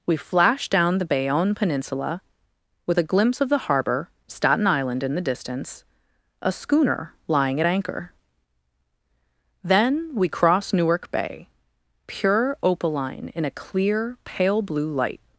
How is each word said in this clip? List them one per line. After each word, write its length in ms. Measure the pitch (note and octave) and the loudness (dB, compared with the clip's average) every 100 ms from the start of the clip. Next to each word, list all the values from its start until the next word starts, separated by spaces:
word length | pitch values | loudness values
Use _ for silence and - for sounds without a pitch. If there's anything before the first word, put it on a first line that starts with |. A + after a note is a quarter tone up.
We 120 | - D#3 | 0 -2
flash 500 | - F3 F#3 C#4 - | 0 4 4 2 0
down 300 | F#3 E3+ F#3 | 2 2 2
the 80 | |
Bayonne 480 | F3 C3+ C3+ D3 G3 | 0 0 2 0 0
peninsula, 680 | G#3 G3 C#3 - C3+ C#3 F3+ _ _ _ _ _ _ - | 0 0 0 -2 -4 -4 -6 _ _ _ _ _ _ -2
with 100 | F3 | 0
a 120 | D#3+ | 2
glimpse 300 | F#3+ A3+ B3 | 2 2 0
of 100 | C4 | 0
the 200 | C#4 - | 0 2
harbour, 400 | C3+ B2+ B2+ F3 _ _ | 0 2 -2 -4 _ _
Staten 380 | - C#3 D3 | -2 2 4
Island 380 | G#3 D3 C3 B2 | 2 2 0 -2
in 120 | C3+ | -2
the 60 | D#3 | -2
distance, 640 | E3 B2 - B2+ D#3 - _ _ _ _ _ _ | -2 -4 -6 -8 -8 -14 _ _ _ _ _ _
a 100 | - | -4
schooner 640 | - - D4 B3 C3 - _ - | -4 0 2 2 0 -6 _ -2
lying 340 | D3+ C3+ C#3 | 0 2 0
at 60 | E3+ | 0
anchor. 480 | F#3+ - - F3 _ _ _ _ _ _ _ _ _ _ _ _ _ _ _ | 0 -2 -8 -12 _ _ _ _ _ _ _ _ _ _ _ _ _ _ _
Then 500 | F3 F#3+ A#3+ D4 E4 | 2 4 4 0 -2
we 160 | B3+ F#3 | -2 -2
cross 420 | - E3+ F#3 - | 4 4 4 2
Newark 400 | F#3 E3 E3+ - | 0 2 0 -2
Bay, 380 | - - - - _ _ _ _ _ - | -4 -4 -10 -18 _ _ _ _ _ -18
pure 500 | - G3 G#3 B3+ - | -2 0 2 0 0
opaline 680 | F#3 F3 E3 D3+ C3 - - | 0 0 -2 -2 -4 -6 -10
in 100 | - | -4
a 60 | D3 | -4
clear, 680 | - - F#3+ G3 G#3+ A#3 B3 | -6 -6 -2 0 -2 -4 -10
pale 380 | - - F#3 G#3 | -16 0 0 2
blue 280 | G3+ D3+ D#3 | -2 -4 -2
light. 300 | C#3 A#2+ - _ | -2 -2 -4 _